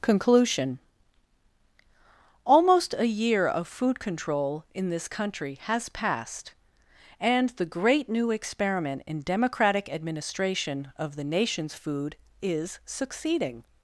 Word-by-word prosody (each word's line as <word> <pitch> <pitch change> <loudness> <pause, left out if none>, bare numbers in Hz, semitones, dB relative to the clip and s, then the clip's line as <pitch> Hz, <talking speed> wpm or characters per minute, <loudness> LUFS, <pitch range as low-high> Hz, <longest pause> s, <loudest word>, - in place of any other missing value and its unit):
CONCLUSION 215 - +4 1.6
Almost 350 +7 +7
a 230 - +2
year 220 -4 +2
of 165 +1 -2
food 255 0 -1
control 155 -5 -3
in 190 -1 -3
this 170 -1 -4
country 180 -10 -6
has 230 +2 -2
passed - - -4 0.7
and 250 +2 +3
the 190 -7 -4
great 235 - +2
new 230 +2 0
experiment 190 -10 -2
in 155 -1 -6
democratic 200 - +2
administration 160 -2 -3
of 155 -2 -7
the 145 - -7
nation's 165 -1 -1
food 150 -1 -6 0.2
is 175 -2 -4
succeeding. 270 - -3
190 Hz, 115 wpm, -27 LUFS, 155-230 Hz, 1.6 s, Almost